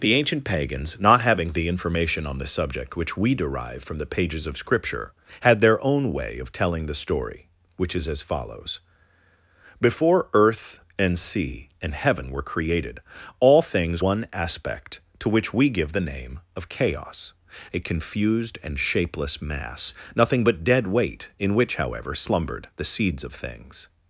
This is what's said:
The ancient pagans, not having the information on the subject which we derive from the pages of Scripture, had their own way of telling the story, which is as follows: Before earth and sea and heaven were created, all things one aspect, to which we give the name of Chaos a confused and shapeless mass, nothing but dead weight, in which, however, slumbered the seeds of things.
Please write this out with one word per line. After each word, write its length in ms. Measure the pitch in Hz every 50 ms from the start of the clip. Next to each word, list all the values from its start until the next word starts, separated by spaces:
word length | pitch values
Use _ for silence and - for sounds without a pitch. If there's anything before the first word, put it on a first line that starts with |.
The 140 | - 107 113
ancient 300 | 139 147 - 175 147 135
pagans, 540 | - 98 78 71 64 - 65 69 78 - -
not 220 | 98 104 117 120
having 300 | 117 120 110 90 82 85
the 160 | 76 87 82
information 580 | 85 87 90 - 87 85 82 85 80 - 85 76
on 140 | 73 69 67
the 80 | 71
subject 500 | 71 - - 82 71 64 - 60 - -
which 180 | 85 85 - -
we 200 | 90 98 123 135
derive 480 | - 82 69 67 64 60 58 60 64
from 160 | - - 85 76
the 80 | 73
pages 400 | - - 104 90 82 80 80 78
of 100 | 80 71
Scripture, 560 | - - - 127 110 - - - 55 52 - _ _ _ - - -
had 180 | - 123 117 104
their 180 | 110 110 110 - -
own 300 | 135 143 143 139 110 71
way 240 | 69 62 55 52 -
of 160 | 65 - -
telling 320 | - 101 87 85 80 80
the 80 | 73 73
story, 540 | - - - 82 69 60 53 - - _ _ _ _ _ _ _
which 180 | - - 87 -
is 140 | 90 80 80
as 140 | 76 73
follows: 580 | - - 85 71 58 53 57 50 - - - - _ _ _ _ _ _ _ _ _ _ _ _ _ _ _ _ _ - - _
Before 480 | - 120 - - 156 170 180 185 - -
earth 500 | - 104 107 110 113 - - - - - _ _ _ -
and 200 | 98 90 90 85
sea 500 | - - - 107 82 65 58 57 - _ _ _
and 120 | - 80 73
heaven 360 | - - 139 117 - 65 64
were 220 | 67 69 67 -
created, 480 | - - 80 80 85 85 - - - - _ _ - - - - - _
all 220 | 123 131 143 160
things 400 | 165 - - 101 85 82 85 82 90
one 240 | 95 98 107 113 - -
aspect, 640 | 92 85 85 - - - - 55 - - - - - _ _ _ _
to 100 | - 117
which 240 | 104 113 107 - -
we 160 | 117 139 143
give 240 | 117 90 78 73 80
the 180 | 98 90 73
name 300 | 69 67 62 62 65 71 _ _ _
of 140 | - 87
Chaos 640 | - - - 135 101 71 - - - - - - - _ _ _ _ - - - -
a 80 | - 87
confused 760 | - - 90 80 - - - 104 104 107 110 113 117 113 - -
and 160 | - 76 71
shapeless 640 | 67 - - - 104 87 82 - 82 73 73 - -
mass, 540 | 78 76 76 69 58 57 67 - - - - - - - -
nothing 300 | - 117 - 139 123 110
but 220 | 117 104 78 80
dead 200 | 123 123 131 110
weight, 440 | 92 95 123 107 71 - - - - _ _
in 140 | 98 98 101
which, 220 | 113 123 - -
however, 380 | - 71 62 57 55 58 69 69
slumbered 540 | - - - 107 87 82 67 60 53 - - _
the 140 | - 87 -
seeds 340 | - - 110 92 73 67 -
of 100 | 64 -
things. 540 | - - 62 58 55 55 - - - - _ _ _ _